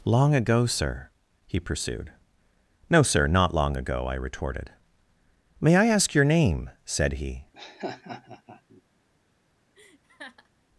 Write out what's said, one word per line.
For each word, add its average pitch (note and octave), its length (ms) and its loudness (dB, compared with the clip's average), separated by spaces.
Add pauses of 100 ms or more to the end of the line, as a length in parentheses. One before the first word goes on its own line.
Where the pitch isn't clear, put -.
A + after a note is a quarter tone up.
"Long B2+ 300 2
ago, A#2 320 2
sir?" C2+ 440 -6 (360)
he - 140 -4
pursued. - 520 -8 (800)
"No, E3+ 140 6
sir; D2 240 2
not F2+ 260 2
long C#2+ 240 0
ago," B1+ 300 -6
I C2 80 -6
retorted. C2 560 -10 (880)
"May D#3+ 160 4
I G3 120 4
ask G#3+ 280 0
your C#3+ 100 6
name?" A2+ 440 2 (160)
said C#2+ 280 -2
he. C2+ 300 -10 (3250)